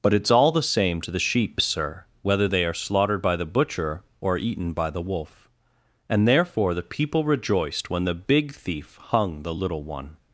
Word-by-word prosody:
But 105 - +4
it's 105 +3 +3
all 125 +6 +8
the 165 -1 +1
same 90 - +1
to 85 - -7
the 90 - -3
sheep, 115 0 +2
sir, - - -2 0.2
whether 100 0 +2
they 95 -2 +2
are 85 - -2
slaughtered 100 +1 0
by 90 - +2
the 85 0 -4
butcher 80 +2 -1 0.2
or 90 -2 0
eaten 90 -7 -4
by 80 -1 -2
the 85 +2 -6
wolf. 85 -4 -7 0.6
And 105 +1 +3
therefore, 120 - +3
the 90 - -3
people 150 - -1
rejoiced 150 -3 0
when 90 0 -1
the 90 - 0
big 140 - +1
thief 80 - -8
hung 95 -10 -1
the 85 - -5
little 80 -4 -4
one." 75 0 -11
95 Hz, 195 wpm, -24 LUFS, 85-110 Hz, 0.6 s, all